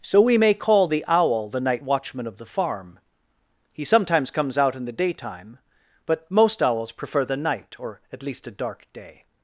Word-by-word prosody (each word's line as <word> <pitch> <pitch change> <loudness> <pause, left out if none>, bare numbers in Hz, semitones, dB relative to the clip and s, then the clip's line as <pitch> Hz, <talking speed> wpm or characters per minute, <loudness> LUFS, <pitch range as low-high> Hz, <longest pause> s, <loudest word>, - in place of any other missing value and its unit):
So 200 - +4
we 235 +3 +6
may 220 -2 +5
call 200 -2 +3
the 155 -1 -2
owl 145 -11 +2
the 130 +4 -4
night 130 0 -1
watchman 135 -3 -3
of 110 -3 -10
the 115 - -14
farm. 100 - -5 0.7
He 150 - -8
sometimes 170 - +3
comes 145 -3 -1
out 135 -2 +2
in 125 -1 -8
the 120 - -7
daytime, 125 - -6 0.5
but 160 0 -2
most 220 +2 +4
owls 115 -1 0
prefer 140 -3 -3
the 135 0 -4
night 160 +3 -4
or - - -11
at - - -13
least - - -3
a - - -10
dark - - -9
day. - - -18
140 Hz, 195 wpm, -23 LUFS, 125-180 Hz, 0.7 s, we